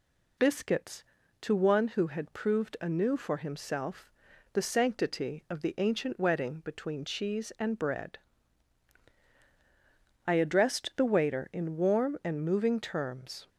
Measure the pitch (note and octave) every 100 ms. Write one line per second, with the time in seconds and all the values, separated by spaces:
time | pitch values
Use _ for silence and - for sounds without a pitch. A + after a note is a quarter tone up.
0 | _ _ _ _ C4 C#4+ - F3 - -
1 | _ _ _ _ - G3+ F#3+ G3+ A3+ G#3+
2 | E3 D3+ D#3 - G#3+ G#3+ A3 - E3+ E3
3 | A3 C#4 - D3 D3+ C#3+ - C#3+ C3+ -
4 | - _ _ - _ - - A#3 B3 A3
5 | E3 - B2+ D3+ _ D#3+ E3 - G3+ A3+
6 | B3+ B3 F3+ D#3+ B2+ D#3 D#3+ - E3 D3+
7 | C#3+ - G3+ G#3 A3 - A3 A3 D3 C3+
8 | - - _ _ _ _ _ _ _ _
9 | _ _ _ _ _ _ _ _ _ _
10 | _ _ - E3+ D#3+ F3+ A#3+ - - -
11 | B3+ G3+ D3+ C3 - - E3 D#3+ F3+ G#3+
12 | C4 C#4+ F3 D3+ D#3+ G3 A3+ A#3 - E3+
13 | C3+ C3 B2+ - -